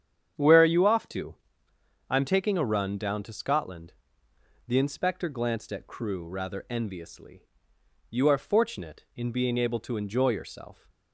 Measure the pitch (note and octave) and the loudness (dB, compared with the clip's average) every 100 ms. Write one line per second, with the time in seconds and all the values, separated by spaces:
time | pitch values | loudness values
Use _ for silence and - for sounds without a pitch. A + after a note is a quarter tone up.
0 | _ _ _ - D3 E3 E3 E3+ G3 A3 | _ _ _ 0 8 8 8 6 4 2
1 | - G2+ D#2 - _ _ _ _ _ _ | 0 -8 -8 -12 _ _ _ _ _ _
2 | _ C3+ C3+ F#3+ G#3 F#3+ B2 G#2+ G2 G2+ | _ -2 2 0 0 -2 0 0 0 -4
3 | G2+ G#2 G2+ - - D3+ - E2+ E2 _ | -4 -4 -6 -10 -2 -2 -2 -12 -14 _
4 | _ _ _ _ _ _ - B2 C3+ - | _ _ _ _ _ _ -2 0 0 -2
5 | F3+ - E3+ B2 A#2+ A2+ - G2 - - | -4 -2 -6 -2 -2 -2 -6 -12 -10 -6
6 | A2+ F#2 E2+ F#2+ F#2+ G2 - A#2+ A2 F#2 | -4 -4 -6 -6 -6 -8 -6 -6 -4 -6
7 | E2 - - D2+ _ _ _ _ _ _ | -12 -16 -20 -20 _ _ _ _ _ _
8 | _ A#2 D3 C#3 - G#3 A#3 - E2 - | _ 2 2 2 2 2 2 -4 -12 -14
9 | _ - A#2+ B2 B2 A#2+ A#2+ A#2 - A2+ | _ -8 -4 0 0 2 0 -2 -4 -4
10 | G#2 A#2 C3 G#2 - - - - _ _ | -2 0 0 0 -6 -14 -16 -18 _ _
11 | _ | _